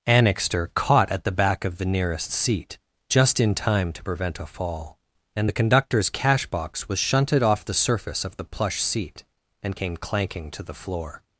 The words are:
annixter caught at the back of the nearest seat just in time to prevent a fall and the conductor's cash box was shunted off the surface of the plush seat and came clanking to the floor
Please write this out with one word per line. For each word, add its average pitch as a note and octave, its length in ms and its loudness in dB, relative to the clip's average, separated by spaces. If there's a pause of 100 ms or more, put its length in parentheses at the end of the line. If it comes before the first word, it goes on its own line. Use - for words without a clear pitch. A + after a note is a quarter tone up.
annixter A2 640 4
caught A#2+ 380 4
at F#2+ 120 -4
the - 80 -2
back G2 320 0
of F2 140 -4
the F#2+ 80 -4
nearest F#2 460 0
seat - 460 -4 (320)
just C3 300 4
in G#2+ 140 4
time F#2+ 400 0
to - 100 -12
prevent F2+ 360 -4
a E2+ 60 -8
fall D#2+ 520 -8 (380)
and G#2 140 0
the G2+ 60 0
conductor's A2+ 560 2
cash - 380 0
box - 400 -6
was G2 120 -2
shunted C3+ 440 2
off G#2+ 220 2
the G2+ 80 -6
surface - 520 -2
of F#2 120 -8
the F2+ 80 -8
plush - 360 -4
seat - 440 -4 (360)
and G2 160 -4
came F2 220 -4
clanking F2 540 -4
to - 120 -12
the D#2 120 -10
floor E2+ 480 -8 (180)